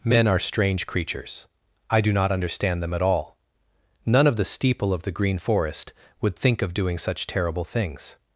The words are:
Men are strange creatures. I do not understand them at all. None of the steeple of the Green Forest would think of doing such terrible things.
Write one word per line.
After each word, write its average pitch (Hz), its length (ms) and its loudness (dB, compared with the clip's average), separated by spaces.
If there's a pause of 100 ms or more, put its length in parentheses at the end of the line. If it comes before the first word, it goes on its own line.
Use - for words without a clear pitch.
Men 113 240 4
are 95 120 4
strange 98 480 0
creatures. - 600 -6 (440)
I 113 100 4
do 104 120 2
not 98 180 2
understand 90 500 -2
them 85 120 -4
at 87 80 -2
all. 92 360 0 (680)
None 127 220 4
of 123 100 2
the 104 80 2
steeple 113 480 0
of 85 100 -4
the 98 80 -4
Green 98 280 0
Forest 90 560 -2 (280)
would 107 160 -2
think 123 240 2
of 87 140 -2
doing 90 240 0
such - 280 -4
terrible 85 380 -2
things. 90 520 -6 (180)